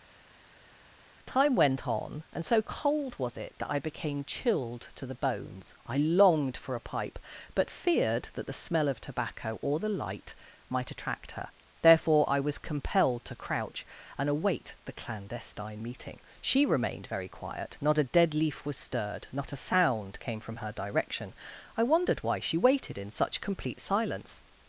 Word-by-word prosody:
Time 270 +1 +4
went 135 - +3
on, 150 +1 -3
and 170 - -4
so 225 +2 +6
cold 285 +2 -2
was 125 -3 -3
it - - -9
that - - -5
I 145 -1 0
became 150 -2 -4
chilled 130 - -1
to 135 - -5
the 130 - -7
bones. 120 -8 -3
I 130 +4 -3
longed 155 -4 +5
for 130 - -6
a 120 - -4
pipe, - - -6 0.3
but - - +1
feared 350 -2 +1
that - - -7
the - - -1
smell 160 -4 +2
of 135 -4 -2
tobacco 120 -4 -4
or 145 +2 +1
the 215 +5 -2
light 200 - -4 0.3
might 125 0 -2
attract - - -6
her. - - -8 0.3
Therefore 160 -2 +7
I 140 0 +2
was 145 +1 +3
compelled 130 -5 0
to - - -6
crouch - - -4 0.3
and 140 +1 0
await 160 +6 0
the - - -8
clandestine 110 0 -6
meeting. 120 +2 -9 0.2
She 275 +2 +7
remained - - -1
very - - -4
quiet. - - -8
Not 150 +1 +3
a 150 - +5
dead 170 +4 +4
leaf 155 -2 -1
was 145 -2 +2
stirred; 105 -1 +1
not 140 +1 -4
a 135 - +2
sound 110 - +3
came 110 -3 -5
from 115 0 -9
her 105 -1 -6
direction. 100 +1 -3 0.4
I 230 - +4
wondered 325 +8 +2
why - - 0
she 165 - +1
waited 255 - +3
in 100 0 -7
such 110 - +3
complete 200 -2 -5
silence. 205 +3 0
145 Hz, 170 wpm, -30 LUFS, 120-175 Hz, 0.4 s, Therefore